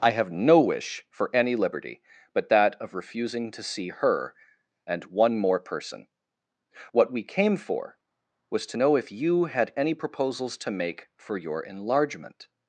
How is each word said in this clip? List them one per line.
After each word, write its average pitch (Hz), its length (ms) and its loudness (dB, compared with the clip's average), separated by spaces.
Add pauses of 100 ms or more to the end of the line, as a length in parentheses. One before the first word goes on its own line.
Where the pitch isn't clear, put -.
I 117 100 6
have 110 200 0
no 127 280 6
wish 87 520 0
for - 220 -4
any 123 220 2
liberty, 85 460 -4 (320)
but 95 140 -2
that 104 320 6
of 104 140 -10
refusing 113 580 -6
to 110 100 -14
see 90 280 -8
her, 85 440 0 (520)
and 87 200 -4
one 110 320 2
more 92 220 2
person. 55 480 -10 (840)
What 117 200 4
we 120 120 -4
came 202 340 0
for, - 400 -6 (520)
was - 180 -4
to - 100 -8
know 139 220 4
if 120 140 -4
you 170 340 0
had 127 320 -2
any 151 180 0
proposals 131 640 -4
to - 120 -6
make 87 460 -6
for 104 200 -8
your 80 240 -6
enlargement. 104 880 -4 (200)